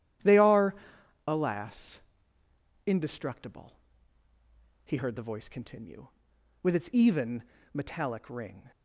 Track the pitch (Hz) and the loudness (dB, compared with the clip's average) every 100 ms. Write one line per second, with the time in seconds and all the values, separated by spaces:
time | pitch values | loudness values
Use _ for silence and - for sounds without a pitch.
0 | _ _ 196 202 208 208 196 196 - - | _ _ 6 8 8 6 4 -2 -20 -20
1 | _ _ - 156 143 104 104 - - - | _ _ -4 -2 -2 -4 -10 -14 -16 -18
2 | _ _ _ _ _ _ _ _ - 190 | _ _ _ _ _ _ _ _ -2 -2
3 | 151 - 139 - 117 - - _ _ _ | -2 -6 -8 -8 -14 -16 -20 _ _ _
4 | _ _ _ _ _ _ _ _ - 139 | _ _ _ _ _ _ _ _ -6 -4
5 | 123 113 110 107 - 123 120 - 98 - | -4 -6 -8 -10 -10 -14 -12 -14 -16 -16
6 | 131 _ _ _ _ _ 185 170 - 247 | -20 _ _ _ _ _ -2 -2 0 4
7 | 233 160 117 120 - _ _ 143 139 - | 4 4 -2 -8 -12 _ _ -10 -8 -6
8 | 143 113 - 120 104 95 120 _ | -6 -6 -10 -12 -12 -16 -20 _